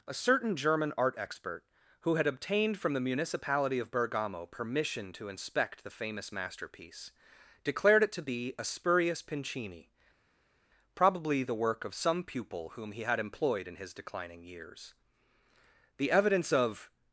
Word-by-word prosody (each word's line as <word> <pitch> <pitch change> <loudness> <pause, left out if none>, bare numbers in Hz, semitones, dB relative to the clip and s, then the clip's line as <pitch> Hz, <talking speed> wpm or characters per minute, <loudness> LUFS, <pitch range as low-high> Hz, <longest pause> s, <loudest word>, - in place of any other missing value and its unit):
A - - -7
certain 245 -5 +3
German 155 +1 +2
art 130 0 +3
expert, - - -7 0.4
who 165 -1 +2
had 155 -1 +3
obtained 200 +9 +1
from 145 - 0
the 135 - 0
municipality 140 0 0
of 120 -2 -4
Bergamo 110 -7 -1
permission 120 - -3
to 105 - -10
inspect 100 -2 -3
the - - -10
famous 105 -2 -7
masterpiece, - - -9 0.5
declared 205 +9 +7
it 215 - +2
to 175 - -5
be 125 -3 -4
a 115 - -6
spurious 170 +7 +2
Pincini, 130 - -7 1.1
probably 160 -8 +4
the 120 -2 -2
work 115 0 -1
of - - -7
some 170 +1 +1
pupil 100 - -8
whom 110 -3 -10
he 110 +2 -9
had 120 0 +1
employed 105 -1 -2
in - - -13
his - - -11
declining 85 -1 -10
years. 85 -2 -15 1.0
The 140 - 0
evidence 195 -2 +5
of 120 -5 +2
130 Hz, 150 wpm, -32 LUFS, 110-165 Hz, 1.1 s, declared